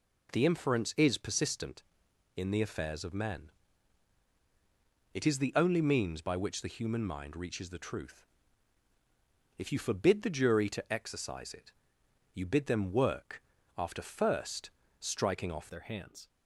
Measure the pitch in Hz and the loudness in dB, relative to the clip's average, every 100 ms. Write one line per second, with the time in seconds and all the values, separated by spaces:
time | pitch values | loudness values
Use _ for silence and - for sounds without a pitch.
0 | _ _ _ 110 151 170 143 120 107 - | _ _ _ 2 4 4 2 2 2 4
1 | 151 107 - - - - 76 - _ _ | 4 4 -2 -2 -2 -2 -8 -10 _ _
2 | _ _ _ - 95 104 107 - 78 85 | _ _ _ -6 0 0 0 -2 -4 -4
3 | 87 98 110 80 76 _ _ _ _ _ | -6 -4 -4 -6 -12 _ _ _ _ _
4 | _ _ _ _ _ _ _ _ _ _ | _ _ _ _ _ _ _ _ _ _
5 | _ - 156 139 135 147 175 175 151 139 | _ 0 0 2 2 4 4 4 4 4
6 | 95 78 92 90 98 - 92 - 113 117 | 2 -2 -2 0 -2 -4 -8 -4 -2 0
7 | 104 73 71 80 90 - 90 90 - 110 | -2 -4 -8 -8 -8 -8 -10 -10 -8 -8
8 | 71 - _ _ _ _ _ _ _ _ | -8 -16 _ _ _ _ _ _ _ _
9 | _ _ _ _ _ - - 139 - 98 | _ _ _ _ _ -10 -4 -2 0 4
10 | 170 208 220 143 131 110 104 - - 110 | 6 6 0 2 4 6 4 -2 -4 -6
11 | - - - 65 62 - - _ _ _ | -6 -10 -8 -8 -10 -14 -18 _ _ _
12 | _ _ _ - 92 143 139 117 95 104 | _ _ _ -8 0 0 2 0 2 4
13 | 127 67 _ - _ _ _ - 87 - | 2 0 _ -18 _ _ _ -6 -4 -6
14 | - - 214 92 - - - _ _ _ | -10 0 2 2 -2 -10 -12 _ _ _
15 | - - 104 92 92 78 - 85 - 107 | -8 0 0 0 -4 -6 -8 -14 -10 -10
16 | - - - _ | -10 -18 -20 _